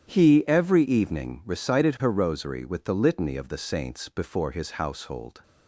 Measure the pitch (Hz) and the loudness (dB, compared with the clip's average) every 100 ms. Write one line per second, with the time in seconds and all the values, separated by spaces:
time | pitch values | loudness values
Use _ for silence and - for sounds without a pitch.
0 | - 196 160 147 151 160 175 180 135 120 | 0 6 8 8 6 2 4 2 4 2
1 | 92 80 64 64 - 87 - 131 156 131 | 2 -2 -6 -10 -8 -6 0 2 2 0
2 | 131 98 87 76 71 64 62 87 - 98 | -2 0 0 -2 -8 -10 -8 -8 -4 0
3 | 135 - 78 67 65 73 - 85 64 - | 0 0 -4 -4 -8 -10 -6 -6 -6 -10
4 | - - 85 95 76 76 78 - 78 73 | -10 -8 -6 -4 -4 -6 -10 -6 -8 -8
5 | - 64 58 - _ _ | -12 -12 -12 -20 _ _